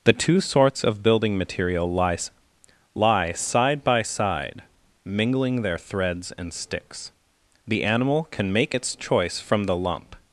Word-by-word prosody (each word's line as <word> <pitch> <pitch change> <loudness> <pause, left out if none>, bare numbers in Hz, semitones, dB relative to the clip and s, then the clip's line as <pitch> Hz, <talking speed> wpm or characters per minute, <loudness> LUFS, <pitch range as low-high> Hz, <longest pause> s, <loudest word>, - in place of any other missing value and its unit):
The 115 - +8
two 170 +9 +3
sorts 135 -5 +3
of 105 -4 0
building 110 -2 +3
material 90 -1 -2
lie 90 -1 +1 0.8
lie 100 -6 +3
side 135 - +1
by 125 -5 +4
side, 110 - -3 0.4
mingling 125 +6 0
their 85 -6 -2
threads 90 -1 -4
and 85 -1 -9
sticks. - - -8 0.6
The - - 0
animal 135 +9 +1
can 105 -8 -3
make 125 +7 +2
its 130 0 -2
choice - - -1
from 105 -2 0
the 95 -2 0
lump. 90 -1 -5
110 Hz, 145 wpm, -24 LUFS, 90-125 Hz, 0.8 s, The